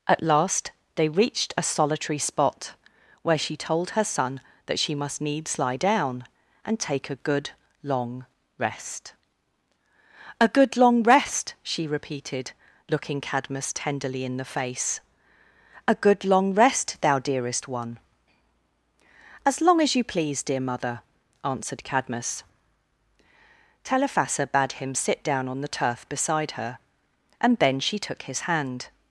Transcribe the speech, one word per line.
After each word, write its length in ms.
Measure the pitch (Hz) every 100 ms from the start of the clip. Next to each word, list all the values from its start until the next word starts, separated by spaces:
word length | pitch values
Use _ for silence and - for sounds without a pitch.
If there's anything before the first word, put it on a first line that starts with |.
| -
At 160 | -
last 480 | 160 151 185 - - _ _
they 140 | - 156
reached 440 | 156 240 - - -
a 60 |
solitary 560 | 156 - 151 151 - 151
spot, 540 | - - 139 - - - _ _ _ _
where 160 | 165 156
she 180 | -
told 360 | 151 - 160 180
her 120 | 220
son 380 | 208 - 127 135 _ _
that 140 | - -
she 160 | -
must 260 | 143 143 -
needs 380 | 151 147 156 -
lie 180 | 127 127
down, 480 | 185 214 139 127 123 _ _ _
and 140 | - 220
take 300 | - 139 -
a 60 | 139
good, 340 | - 143 143 - _ _
long 420 | 143 131 120 127 127 _ _ -
rest. 560 | 113 - - - - _ _ _ _ _ _ _ _ _ _ - - -
"A 80 | 226
good, 280 | 277 269
long 280 | 240 247 240
rest!" 500 | 220 277 - - - -
she 240 | - -
repeated, 680 | 156 147 - 143 - 131 131 - _ _ -
looking 320 | 156 - 143
Cadmus 520 | - 139 - 135 -
tenderly 520 | - 151 139 135 131
in 120 | 131 127
the 80 |
face 560 | 131 151 127 127 - - _ _ _ _ _ _ _ - -
"a 60 |
good, 320 | 214 208 196
long 300 | 190 190 196
rest, 420 | 190 247 - - -
thou 180 | 156 139
dearest 480 | 135 131 123 120 -
one!" 320 | 123 117 117 _ _ _ _ _ _ _ _ _ _ _ - - -
"As 160 | 277 262
long 180 | 320 339
as 120 | 302
you 100 | 254
please, 380 | 240 185 156 139
dear 180 | - 135
mother," 420 | 131 123 127 117 _ _ _ _
answered 400 | 139 131 113 120
Cadmus. 600 | - 135 131 120 120 - - _ _ _ _ _ _ _ _ _ _ _ _ _
Telephassa 640 | - 262 269 - 135 - 139
bade 260 | 139 135
him 220 | - 135
sit 280 | 131 - -
down 240 | - 135 127
on 140 | 131
the 140 | 143
turf 340 | - 131 120 -
beside 420 | 143 - 156 151
her, 280 | - 113 127 _ _ _ _ _ _
and 200 | 240 240
then 200 | 139 135
she 200 | - 208
took 240 | - -
his 180 | - 131
hand. 480 | - 165 135 127 - _ _